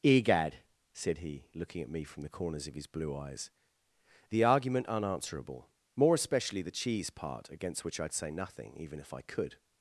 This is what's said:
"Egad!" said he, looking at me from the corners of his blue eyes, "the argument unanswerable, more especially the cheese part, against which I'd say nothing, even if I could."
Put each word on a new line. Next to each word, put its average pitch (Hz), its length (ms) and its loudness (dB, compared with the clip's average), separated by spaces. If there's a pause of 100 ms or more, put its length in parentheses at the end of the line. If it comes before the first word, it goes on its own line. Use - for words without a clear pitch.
"Egad!" 110 540 6 (360)
said 80 260 -2
he, 73 340 -10
looking 85 280 -6
at 62 80 -8
me 80 140 -4
from 71 200 -10
the 73 60 -8
corners 78 380 -6
of 73 80 -12
his 73 120 -10
blue 78 280 -4
eyes, 69 360 -10 (800)
"the 110 140 4
argument 127 440 4
unanswerable, 85 840 -4 (240)
more 156 200 6
especially 120 460 0
the 87 100 -6
cheese 110 380 -2
part, 67 400 -10
against 82 340 -6
which - 160 -6
I'd 78 140 -4
say 80 160 -4
nothing, 76 480 -8
even 76 220 -10
if - 140 -14
I 65 80 -10
could." - 360 -4 (240)